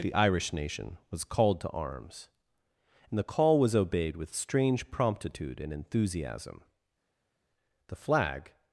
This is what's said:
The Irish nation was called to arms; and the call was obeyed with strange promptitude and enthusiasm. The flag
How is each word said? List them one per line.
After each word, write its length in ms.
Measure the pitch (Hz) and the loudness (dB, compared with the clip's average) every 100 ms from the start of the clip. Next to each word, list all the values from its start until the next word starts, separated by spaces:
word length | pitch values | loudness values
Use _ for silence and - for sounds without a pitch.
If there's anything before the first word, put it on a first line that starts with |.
The 140 | - | 0
Irish 400 | 98 104 90 - | 4 4 4 -2
nation 440 | 82 73 - 52 87 _ | -4 -4 -6 -10 -12 _
was 140 | 85 | -10
called 340 | - - 107 87 | -4 2 2 2
to 100 | 85 | -4
arms; 580 | - 71 65 57 - - _ _ _ _ _ _ _ _ | -6 -8 -8 -14 -18 -20 _ _ _ _ _ _ _ _
and 100 | 107 | -4
the 120 | - | -2
call 280 | - 156 156 | 2 6 6
was 160 | 123 | 6
obeyed 400 | 110 90 90 80 | 4 2 2 0
with 180 | 80 80 | -2 -8
strange 560 | - - 135 135 127 - | -8 -2 2 2 2 -2
promptitude 680 | - 120 104 80 - 71 62 | -2 0 0 -8 -6 -8 -6
and 140 | 76 | -6
enthusiasm. 880 | 73 - 113 104 87 67 53 - - _ _ _ _ _ _ _ _ _ _ _ _ _ | -8 -2 0 2 0 -6 -8 -12 -16 _ _ _ _ _ _ _ _ _ _ _ _ _
The 80 | - | -12
flag 580 | - 151 82 67 - _ _ | 0 0 0 -4 -14 _ _